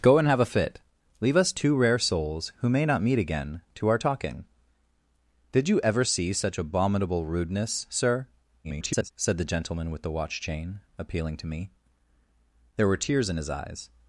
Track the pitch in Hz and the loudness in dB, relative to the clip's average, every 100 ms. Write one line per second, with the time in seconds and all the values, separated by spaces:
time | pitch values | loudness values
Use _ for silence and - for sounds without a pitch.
0 | 123 147 151 131 117 - 82 - _ _ | 8 6 6 4 2 2 -2 -6 _ _
1 | _ _ 120 156 180 - 143 139 120 120 | _ _ 2 4 2 0 0 4 4 2
2 | - 87 76 80 - _ 120 131 156 123 | 0 0 -2 -6 -8 _ 0 0 0 0
3 | 110 127 82 78 69 82 _ - 107 113 | 2 0 0 -4 -6 -10 _ -4 0 0
4 | 147 135 76 71 - _ _ _ _ _ | 0 -2 -6 -10 -16 _ _ _ _ _
5 | _ _ _ _ _ 131 151 208 110 107 | _ _ _ _ _ 2 4 2 4 2
6 | 131 - 87 98 101 - 80 90 98 101 | 0 0 -2 0 -2 -4 -2 0 2 2
7 | 95 87 80 85 85 98 113 - - - | 0 0 0 -2 -2 -2 -2 -6 -6 -2
8 | 123 123 131 _ _ _ 80 73 - - | 0 0 -4 _ _ _ -8 -6 -2 -4
9 | 98 - - 85 82 85 78 82 82 78 | -4 -4 -2 -2 -2 -2 -2 -4 -4 -4
10 | 82 80 78 - - 78 85 101 _ - | -4 -4 -4 -6 -6 -6 -6 -10 _ -14
11 | 82 82 80 76 80 80 95 _ _ _ | -6 -4 -4 -6 -6 -6 -8 _ _ _
12 | _ _ _ _ _ _ _ - 101 95 | _ _ _ _ _ _ _ 2 2 2
13 | - 143 104 85 78 71 - - - _ | 2 0 2 -2 -4 -6 -8 -12 -16 _